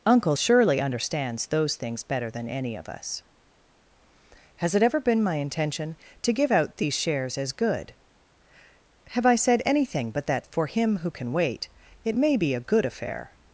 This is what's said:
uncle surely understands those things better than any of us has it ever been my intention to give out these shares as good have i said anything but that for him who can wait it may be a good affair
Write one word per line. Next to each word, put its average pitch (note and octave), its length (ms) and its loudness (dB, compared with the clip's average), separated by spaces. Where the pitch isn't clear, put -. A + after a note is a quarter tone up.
uncle G#3+ 300 6
surely G#3 460 4
understands B2+ 680 -4
those D#3 280 0
things A#2 280 -8
better A#2+ 280 -4
than A#2 160 -8
any B2 280 -6
of F2 120 -12
us - 340 -10
has F3 180 -2
it G3+ 80 6
ever A#3+ 160 2
been A3+ 240 2
my F#3 120 0
intention D3+ 600 -4
to A#3+ 120 0
give C4+ 180 2
out E3+ 260 2
these D3+ 160 -2
shares C3+ 440 -2
as C3+ 140 -4
good F3+ 420 -2
have A#3+ 160 -2
i B3 100 8
said A#3+ 300 2
anything B3 460 0
but C#3+ 160 -4
that C3 240 -2
for D#3+ 160 0
him A3 300 0
who E3 140 -4
can B2 200 -6
wait D3 380 -2
it A3+ 120 -2
may C#4+ 220 2
be D#3+ 160 0
a A#2+ 60 -2
good G#3 260 0
affair - 460 -8